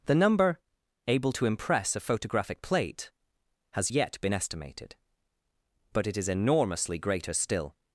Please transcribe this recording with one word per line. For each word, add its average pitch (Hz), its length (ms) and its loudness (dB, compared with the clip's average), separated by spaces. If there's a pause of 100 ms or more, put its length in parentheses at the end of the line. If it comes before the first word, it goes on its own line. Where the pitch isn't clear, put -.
The 143 100 4
number 190 440 4 (480)
able 131 260 2
to - 120 2
impress 107 500 0
a 104 40 -4
photographic - 640 -2
plate - 480 -2 (600)
has - 200 -2
yet 123 320 -2
been 98 120 0
estimated; 80 640 -8 (960)
but 107 140 2
it 101 100 -2
is 95 100 -2
enormously 98 720 0
greater 92 360 -4
still. 78 420 -4 (180)